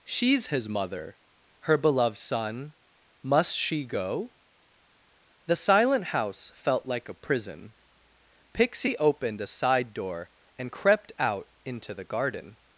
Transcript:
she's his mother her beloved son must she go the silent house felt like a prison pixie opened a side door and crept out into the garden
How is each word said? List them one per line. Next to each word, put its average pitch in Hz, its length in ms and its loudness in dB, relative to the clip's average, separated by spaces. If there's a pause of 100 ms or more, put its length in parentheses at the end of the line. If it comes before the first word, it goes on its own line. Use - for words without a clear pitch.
she's 254 440 2
his 127 200 -2
mother 95 500 -4 (480)
her 156 120 6
beloved 127 400 4
son 120 560 -4 (480)
must 139 340 4
she 151 300 -2
go 117 460 -4 (1120)
the 170 100 2
silent 214 500 4
house 110 500 -4
felt - 300 0
like 123 220 -4
a 98 60 -12
prison 104 600 -4 (800)
pixie - 440 0
opened 131 440 2
a 101 60 -4
side 127 460 0
door 90 380 -6 (260)
and 127 160 -8
crept - 480 2
out 107 300 -2 (160)
into 120 280 -8
the 92 120 -10
garden 110 520 -6 (200)